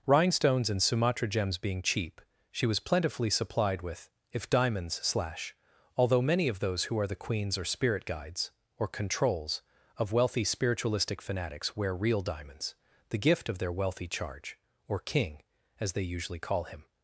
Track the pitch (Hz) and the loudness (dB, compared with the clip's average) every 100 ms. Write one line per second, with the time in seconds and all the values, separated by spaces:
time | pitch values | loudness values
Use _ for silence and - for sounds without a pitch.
0 | - 143 180 - 143 131 110 98 - 117 | 6 6 6 4 4 4 2 2 2 4
1 | 120 123 110 110 98 90 104 92 - 107 | 2 2 0 0 0 -2 -2 -2 0 0
2 | 87 - - _ _ - 117 104 - 180 | -2 -10 -20 _ _ -2 0 0 2 2
3 | 160 - 113 - 104 - 104 95 87 80 | 2 0 0 0 0 0 0 0 -4 -8
4 | - _ _ 120 - 127 127 104 85 - | -14 _ _ -8 2 2 4 0 -4 -4
5 | - 113 82 82 - - _ _ _ - | -2 -2 -4 -8 -12 -14 _ _ _ 2
6 | 123 123 131 180 151 98 101 90 - 113 | 4 4 4 2 2 0 -2 -2 -2 -2
7 | 101 101 - 110 101 92 87 - 127 98 | -2 -4 -2 -2 -2 -4 -4 0 0 0
8 | - 80 73 85 - _ _ _ 107 - | -4 -6 -6 -8 -8 _ _ _ -6 -2
9 | 101 - 131 87 78 - _ _ _ - | -4 0 0 0 -4 -8 _ _ _ -4
10 | 104 113 123 127 101 - 123 117 117 107 | 0 2 2 2 -2 0 0 0 0 0
11 | - 101 - 95 85 73 - 107 98 92 | -2 -4 -4 -4 -4 -6 -8 -2 -2 0
12 | 110 107 92 76 76 - - - _ _ | 2 2 0 -6 -10 -10 -12 -12 _ _
13 | _ 107 139 170 - 95 92 87 95 - | _ 2 4 2 0 -2 -2 0 -2 -2
14 | 87 - 78 67 - - _ _ - 101 | -8 -6 -6 -8 -16 -18 _ _ -6 -6
15 | - 147 90 73 _ _ _ _ 104 101 | 0 -2 -2 -6 _ _ _ _ -4 -2
16 | 92 87 - 87 - 92 82 76 - _ | -4 -4 -6 -8 -2 -2 -2 -12 -16 _